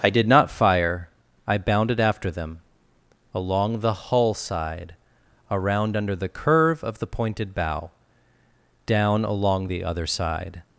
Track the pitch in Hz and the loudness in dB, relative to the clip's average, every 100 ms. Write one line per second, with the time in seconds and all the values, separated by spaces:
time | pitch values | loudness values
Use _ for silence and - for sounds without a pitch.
0 | 104 110 113 139 - - 107 90 85 87 | 4 2 6 4 4 2 4 4 0 -2
1 | 85 _ _ _ - 104 95 104 113 117 | -8 _ _ _ -2 -2 2 2 2 2
2 | 110 104 95 85 80 82 _ _ _ _ | 0 0 -4 -6 -8 -12 _ _ _ _
3 | _ _ _ 95 92 95 104 113 110 101 | _ _ _ -6 0 0 2 0 -2 -2
4 | - 123 113 101 - 87 80 82 85 - | 0 2 2 0 -6 -4 -4 -8 -12 -18
5 | _ _ _ _ _ 101 95 101 107 107 | _ _ _ _ _ -2 0 0 0 -2
6 | 104 92 95 - - 160 160 160 113 110 | -2 -4 -6 -2 2 4 4 0 -6 -6
7 | - - 113 107 101 95 80 76 80 _ | -8 -4 -4 -4 -6 -4 -4 -4 -8 _
8 | _ _ _ _ _ _ _ _ - 107 | _ _ _ _ _ _ _ _ 0 2
9 | 104 107 107 101 101 95 95 90 90 85 | 4 2 0 0 2 2 0 -4 -4 -4
10 | 80 - 85 80 87 85 - | -4 -2 -2 -2 -6 -14 -18